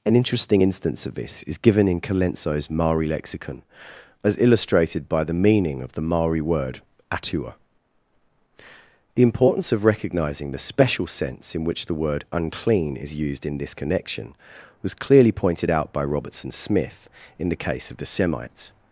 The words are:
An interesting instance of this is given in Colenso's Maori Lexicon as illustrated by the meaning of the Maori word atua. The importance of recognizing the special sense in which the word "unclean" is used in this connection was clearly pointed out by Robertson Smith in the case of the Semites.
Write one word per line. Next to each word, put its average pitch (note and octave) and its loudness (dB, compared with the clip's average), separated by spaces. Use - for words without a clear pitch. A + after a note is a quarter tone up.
An A2 4
interesting A#2+ 4
instance F#2+ 0
of - -8
this - -8
is D#2+ -6
given G2+ 6
in F2 0
Colenso's E2+ -2
Maori D#2+ 0
Lexicon - -6
as G#2 2
illustrated F#2+ 2
by D#2+ 0
the D#2+ -4
meaning F2 2
of B1+ -12
the - -6
Maori E2 0
word D2 -2
atua. B1+ -4
The A#2+ 6
importance B2 4
of G#2 -2
recognizing D#2+ 0
the C2+ -8
special - 0
sense - -4
in D#2+ -4
which - -2
the E2+ -2
word D2+ -2
"unclean" E2 0
is C#2+ -10
used D2 -4
in D2 -4
this C#2 -6
connection C#2+ -4
was F#2 -4
clearly B2+ 6
pointed E2+ -2
out D#2+ -2
by C#2+ -4
Robertson C#2+ -6
Smith - -2
in F2 -2
the E2 -2
case - -6
of B1+ -14
the - -10
Semites. C#2+ -4